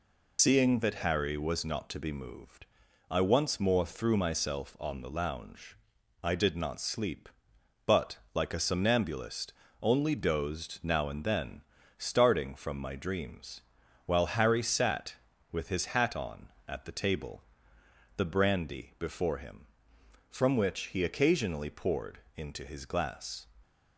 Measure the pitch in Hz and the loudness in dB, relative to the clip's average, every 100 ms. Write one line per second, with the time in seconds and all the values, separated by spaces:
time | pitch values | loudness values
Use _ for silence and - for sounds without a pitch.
0 | _ _ _ - 135 135 127 120 107 - | _ _ _ 0 4 6 6 4 2 0
1 | 87 78 73 73 76 85 80 76 - - | 2 2 0 -2 -2 -2 -2 -6 -6 -6
2 | 80 71 62 60 60 - - _ _ _ | -6 -6 -10 -12 -18 -20 -20 _ _ _
3 | _ 90 95 127 151 - 98 92 82 - | _ 2 4 4 4 0 4 4 2 -2
4 | 113 107 87 78 76 69 69 - 73 69 | 2 2 2 -2 -2 -4 -6 -8 -6 -6
5 | 62 78 85 65 52 50 - - _ _ | -6 -4 -4 -4 -10 -18 -20 -20 _ _
6 | _ _ 85 87 101 82 78 62 - - | _ _ -2 2 2 0 -6 -6 -8 -4
7 | 104 - - _ _ _ _ _ - 101 | -6 -6 -14 _ _ _ _ _ 4 4
8 | - - - 82 80 85 - 90 104 120 | 4 -14 -6 -2 -2 -2 0 2 4 2
9 | 80 67 58 - - _ - _ 110 135 | 0 -4 -8 -8 -10 _ -20 _ 2 2
10 | 151 135 92 78 73 78 - - 82 80 | 2 0 2 2 0 -6 -10 -8 0 0
11 | 73 73 104 98 62 50 - _ _ _ | 0 -2 -2 -2 -4 -12 -20 _ _ _
12 | - - 123 92 67 67 78 71 67 69 | -2 6 6 6 -2 -6 -6 -6 -6 -6
13 | 85 95 62 - - - _ _ _ _ | -4 -4 -6 -12 -16 -18 _ _ _ _
14 | - 87 85 113 113 117 120 - 120 76 | 0 2 2 4 4 4 0 0 0 0
15 | - - _ _ _ 82 - 90 - 123 | -6 -18 _ _ _ -6 -2 -4 0 0
16 | 120 78 60 50 - - - 69 - - | 0 -2 -8 -10 -18 -18 -10 -10 -8 -2
17 | 98 92 62 - _ _ _ - _ _ | 0 0 -4 -12 _ _ _ -20 _ _
18 | _ - 87 92 98 98 76 67 - _ | _ -4 0 4 4 2 -2 -8 -12 _
19 | 82 - 87 69 67 52 65 _ _ - | -8 0 -2 -2 -8 -16 -20 _ _ -20
20 | - _ _ - 131 131 95 - - 95 | -20 _ _ 0 2 4 2 0 -6 0
21 | 85 - 143 170 104 76 76 - 95 73 | 0 4 4 4 0 -2 -6 -2 0 0
22 | 50 - - - 76 69 67 73 69 87 | -4 -14 -18 -12 -10 -10 -10 -12 -4 -2
23 | 73 - - - - - _ _ _ | -2 -6 -12 -14 -16 -20 _ _ _